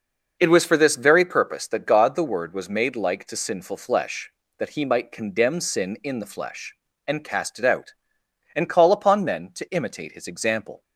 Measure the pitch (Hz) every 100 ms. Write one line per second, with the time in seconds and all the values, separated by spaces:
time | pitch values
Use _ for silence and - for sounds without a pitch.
0 | _ _ _ _ 170 170 - 156 151 123
1 | 127 170 180 143 98 73 - 110 - 107
2 | 120 139 151 92 82 95 90 104 127 -
3 | 92 98 - 113 - 98 - 98 - 107
4 | 60 - - _ _ _ 107 - 139 123
5 | - - 107 95 120 170 - 113 92 107
6 | 143 127 - - 65 - - _ _ _
7 | - 151 151 98 87 - 123 85 - _
8 | _ _ _ _ _ 147 165 - 170 160
9 | 202 208 160 85 90 - - 180 110 -
10 | 78 85 - 87 113 110 - - _